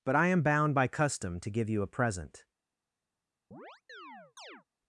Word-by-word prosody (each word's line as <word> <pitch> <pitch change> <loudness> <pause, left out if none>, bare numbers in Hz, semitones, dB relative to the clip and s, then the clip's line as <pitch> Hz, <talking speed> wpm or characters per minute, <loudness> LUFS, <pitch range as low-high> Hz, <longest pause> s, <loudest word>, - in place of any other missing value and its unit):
But 130 - 0
I 155 +4 +5
am 180 -1 +3
bound 150 0 +3
by 135 -2 +3
custom 120 - -3
to 105 - -9
give 115 0 -3
you 105 -2 -1
a - - -6
present. 95 - -5
125 Hz, 135 wpm, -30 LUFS, 105-150 Hz, -, I